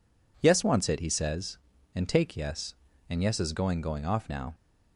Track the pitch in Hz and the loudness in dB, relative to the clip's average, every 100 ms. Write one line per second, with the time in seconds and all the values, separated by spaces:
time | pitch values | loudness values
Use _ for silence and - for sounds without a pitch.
0 | _ _ _ - 151 180 208 127 - - | _ _ _ 4 6 6 4 2 2 -2
1 | 82 - 76 80 92 - _ _ _ 90 | -2 -2 -2 -2 -6 -14 _ _ _ -4
2 | 90 165 165 - 73 76 - - _ _ | 2 2 2 -4 -6 -6 -12 -14 _ _
3 | - 85 98 110 80 80 95 85 78 73 | -6 0 0 0 -2 0 -2 0 -2 -4
4 | 78 110 - 71 65 80 _ _ _ | -2 -4 -4 -8 -8 -12 _ _ _